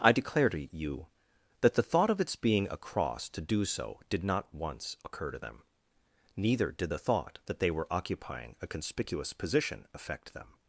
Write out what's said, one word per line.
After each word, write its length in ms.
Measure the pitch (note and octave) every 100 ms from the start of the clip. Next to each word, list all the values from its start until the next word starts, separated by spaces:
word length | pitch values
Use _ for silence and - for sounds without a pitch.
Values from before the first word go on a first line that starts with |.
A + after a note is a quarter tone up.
I 80 | A#2
declare 380 | A#2+ - D#3 C3
to 180 | D#2 C#2
you 360 | E2 D2+ C2 D#2+ _ _ _ _ _
that 140 | A#2+
the 100 | -
thought 260 | - E3 G#3+
of 120 | G3+
its 160 | F#3 -
being 300 | A#2 G#2 G2
a 60 | -
cross 500 | - G#2+ D2 A#1 -
to 120 | -
do 240 | D#2+ G#2+ G2
so 340 | - A1+ - -
did 140 | G2
not 300 | G2 F#2+ -
once 420 | D2+ D#2 B1+ - -
occur 260 | - - D2+
to 60 | -
them. 260 | A1+ G#1+ _ _ _ _ _ _ _ -
Neither 340 | G#2+ A#2+ E2+
did 200 | - E2+
the 100 | D#2
thought 420 | - G#2+ - -
that 160 | - -
they 100 | F#2
were 160 | D#2 D#2+
occupying 680 | F2+ - F#2+ - B1+ A#1 -
a 60 | F2
conspicuous 680 | D#2+ - - - D#2 C#2
position 540 | - F2 - - G#1 -
affect 380 | - - - -
them. 220 | - - _